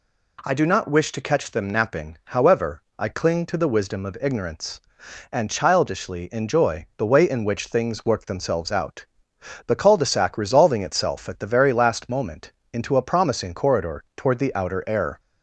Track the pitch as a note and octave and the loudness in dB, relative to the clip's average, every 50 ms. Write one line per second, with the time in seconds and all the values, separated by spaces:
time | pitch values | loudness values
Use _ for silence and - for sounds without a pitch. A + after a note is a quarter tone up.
0 | _ _ _ _ _ _ _ - - C#3 C3+ C3 D#3 E3 F#3 A3 - - D3 D#3 | _ _ _ _ _ _ _ -10 -4 -2 0 2 4 4 4 2 2 4 2 2
1 | D3 - - C#3+ - - D3 C#3 - - - A#2 G2 G2 G2+ A2+ A2+ - - E2 | 2 2 -6 -8 0 0 0 0 0 -2 -4 -2 -2 0 0 0 0 0 -2 -10
2 | D#2 D#2 E2 - _ - - B2 B2+ E3+ F#3+ C#3 F2 D2+ D2+ - _ _ _ - | -10 -10 -16 -20 _ -4 0 4 6 6 6 4 2 -6 -6 -10 _ _ _ -6
3 | G2+ G#2+ - - - E3 E3+ E3+ E3+ - - D#3+ E3+ D3 A2+ G#2+ G2 - A2 G2 | -6 -6 -4 0 0 0 2 0 -2 -4 -2 -2 0 2 2 0 0 0 -6 -6
4 | F#2+ G2 F2+ - C3+ C#3+ C3+ G#2+ F#2 E2+ D#2+ - - - - - _ _ _ _ | -6 -8 -8 -4 -4 -2 -2 -2 -4 -6 -8 -10 -12 -12 -12 -16 _ _ _ _
5 | - - - - - _ - B2+ A2 G#2 - - C#3+ D#3+ F#3 F3+ C#3+ A2 F#2+ - | -20 -20 -20 -20 -16 _ -4 -4 -4 -4 -4 2 2 4 4 4 2 0 -2 -8
6 | - - F#2 F2 F2 F2+ - A2+ A2 G#2+ - E3 D#3 G2 D#2 D#2+ - _ _ - | -8 -10 -8 -8 -8 -8 -6 -6 -4 0 2 2 2 2 0 -4 -10 _ _ -4
7 | A#2 G#2+ B2+ D3 F3+ - C#3+ A#2+ G#2+ G#2 G2+ - - - - A#2 A#2 A#2 A2 - | 0 4 6 6 6 4 2 -2 -2 -2 -2 -4 -6 -4 -2 -2 -2 -2 -6 -4
8 | _ A2+ A2 - _ - G2 F#2 - - F2+ E2+ E2 - G#2+ F#2+ D#2 - _ - | _ 0 0 0 _ -8 -8 -6 -4 -4 -4 -4 -4 -4 -4 -4 -4 -4 _ -20
9 | - _ _ _ _ _ _ _ - - - - - - A#2+ - - G3 G#3+ F#3 | -20 _ _ _ _ _ _ _ -20 -20 -20 -18 -2 -2 -2 4 6 6 6 6
10 | C3+ - - G#2+ F#2+ F2+ - - G#2 F#2+ B2+ C#3 E3+ E3+ B2+ G#2+ F#2+ - - - | 2 -2 0 0 0 0 -2 -4 -2 4 6 6 6 6 4 0 -4 -4 -4 -4
11 | - E2+ C#2+ - - - - _ A2 G2+ A#2 B2 C#3 C#3 A#2+ A#2 A#2+ A#2+ A2 - | -2 -2 -4 -4 -8 -12 -10 _ -6 0 2 4 4 4 4 4 2 2 0 -2
12 | - - B2 C3+ C3 - D#2 - - - _ _ _ _ - B2 A#2 - C#3 C3 | -8 -6 -6 -6 -6 -6 -10 -14 -18 -20 _ _ _ _ -8 -8 -4 2 0 0
13 | B2+ - - F3 F#3+ D3 A2+ - - F#2 E2+ - - C#3 C3 G#2 E2+ E2 D2+ C#2 | 2 2 0 2 2 0 -2 -4 -6 -8 -6 -2 0 2 2 2 0 -4 -10 -10
14 | _ _ _ - - C3+ B2+ A#2 C#3 C3+ - G2 F#2 F2+ F#2 F#2 - - A2 G#2 | _ _ _ -4 -2 -2 0 0 -2 -2 -2 -2 -2 -2 -4 -6 -4 -2 -2 -2
15 | F2 D2 - _ _ _ _ _ | -2 -2 -6 _ _ _ _ _